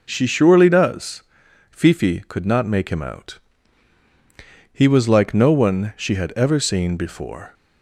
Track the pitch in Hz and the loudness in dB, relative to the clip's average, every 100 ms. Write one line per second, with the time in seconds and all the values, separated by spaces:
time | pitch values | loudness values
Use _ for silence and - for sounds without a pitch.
0 | - - 127 - 156 180 180 175 143 - | -12 -6 -4 2 4 6 6 4 0 -4
1 | - - _ _ _ _ _ - 156 165 | -14 -18 _ _ _ _ _ 0 2 2
2 | 95 87 - - 90 120 110 101 90 82 | -2 -4 -8 -8 -2 -2 -2 -4 -4 -8
3 | 67 50 - - _ _ _ _ _ _ | -8 -14 -20 -20 _ _ _ _ _ _
4 | _ _ _ - - - _ _ 139 135 | _ _ _ -20 -20 -20 _ _ 2 2
5 | 113 110 104 104 131 151 107 95 104 - | 4 2 2 2 2 2 0 -2 -6 -10
6 | - 98 85 - 131 156 - 95 87 87 | -6 -6 -6 -4 -2 -2 -2 -2 -4 -4
7 | 87 - 64 58 - _ _ _ | -8 -10 -14 -14 -20 _ _ _